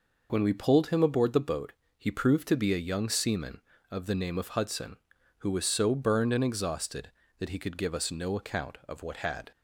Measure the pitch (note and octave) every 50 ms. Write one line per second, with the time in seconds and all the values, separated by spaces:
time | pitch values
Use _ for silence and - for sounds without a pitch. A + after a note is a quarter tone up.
0 | _ _ _ _ _ _ A#2 A2 G#2 G#2 G#2 - - - C3 D3+ - - E3+ E3
1 | D#3+ D3+ C#3+ B2+ A#2 A#2+ A#2+ C#3 C#3 - D#2+ D2 C#2+ - - _ _ _ _ _
2 | - G#2 - - - C3 C#3 D#3+ - - E3 C3+ G#2+ G2 F#2+ F2+ E2+ F2+ F#2 G2
3 | A2 A2 - - - B2 A2 F#2 D2 B1+ - - _ _ - _ _ _ F#2+ F#2+
4 | F#2 G2 G2+ F#2 F#2 F2 F2 F#2 F2+ - - A2+ G#2+ G#2+ - - - - - _
5 | _ _ _ _ _ _ _ _ - G#2 F#2+ F#2 - - - - G#2 G#2+ C3 C#3
6 | B2+ A2+ G#2+ A2 A2+ A#2+ A#2+ B2 C3 B2 A2+ G2+ F#2+ F2 D#2+ - - - - C#2+
7 | C2+ - _ _ _ _ _ _ F#2 F2 F#2 F#2 - G2 E2 - G2 F2 D#2+ D#2+
8 | - - E2 D#2+ F2 F#2 G2 G2+ - - - F2+ C#2 - - - - - - -
9 | - E2 D#2 - - E2 D2 - - - _ _